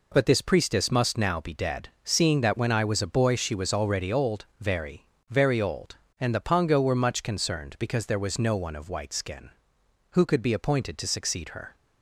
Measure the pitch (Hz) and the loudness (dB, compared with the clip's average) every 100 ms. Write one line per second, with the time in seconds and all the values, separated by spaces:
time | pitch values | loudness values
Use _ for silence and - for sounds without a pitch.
0 | _ 143 - 135 - 185 - 104 - 123 | _ 2 4 2 4 2 4 0 2 2
1 | 120 - 101 85 85 78 87 67 - _ | 2 0 0 -2 -8 -6 -4 -6 -10 _
2 | - - 165 147 110 104 117 110 107 107 | -4 2 4 4 2 2 2 2 2 0
3 | 92 135 127 123 - 101 92 104 107 98 | 0 2 4 2 -2 -2 -2 0 0 0
4 | 92 123 127 104 - _ 104 87 73 90 | 0 0 0 -4 -10 _ -2 -2 -4 -12
5 | _ _ _ 117 139 120 98 67 - - | _ _ _ 2 4 4 0 -4 -10 -20
6 | _ _ 127 110 - 175 170 143 135 127 | _ _ -2 -2 2 2 4 2 4 2
7 | 123 - - 98 - 85 69 - 113 120 | 0 -2 -6 -4 -4 -4 -8 -8 -4 -4
8 | - 104 98 - 113 104 85 76 73 82 | -2 -2 -2 0 0 0 -4 -8 -8 -8
9 | 73 - - 67 58 _ _ _ _ _ | -6 -8 -8 -12 -16 _ _ _ _ _
10 | _ 180 175 143 120 127 - 143 - 78 | _ 0 2 2 0 -2 0 -2 -2 -8
11 | - - - - 80 - - _ _ _ | -6 -4 -4 -6 -8 -14 -16 _ _ _